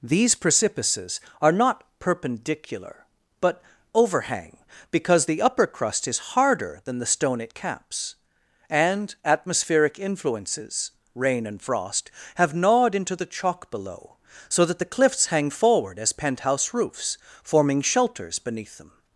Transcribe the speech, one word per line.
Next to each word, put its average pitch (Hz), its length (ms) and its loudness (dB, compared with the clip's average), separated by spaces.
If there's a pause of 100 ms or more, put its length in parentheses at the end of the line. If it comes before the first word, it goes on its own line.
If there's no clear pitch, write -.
These 185 320 2
precipices 120 840 0 (220)
are 156 100 6
not 226 320 0 (160)
perpendicular, 127 1040 -6 (340)
but 175 220 0 (320)
overhang, 131 640 0 (320)
because 165 380 2
the 165 180 -2
upper 233 240 2
crust - 400 -4
is 123 120 -4
harder 175 680 0
than 123 140 -6
the 117 80 -6
stone 127 340 0
it - 160 -12
caps; - 600 -10 (540)
and 185 460 0 (100)
atmospheric 156 760 2
influences, 123 920 -6 (240)
rain 123 320 -2
and 104 160 -10
frost, 101 480 -4 (240)
have 165 180 2
gnawed 208 420 4
into 185 220 -4
the 175 80 -6
chalk - 460 -6
below, 98 460 -12 (340)
so 175 160 4
that 165 100 -4
the 175 80 -4
cliffs - 420 2
hang 147 220 0
forward 139 500 2
as 113 140 -2
penthouse 135 640 -2
roofs, - 420 -4 (260)
forming 143 380 4
shelters 175 580 -2
beneath 113 380 -10
them. 76 160 -20 (240)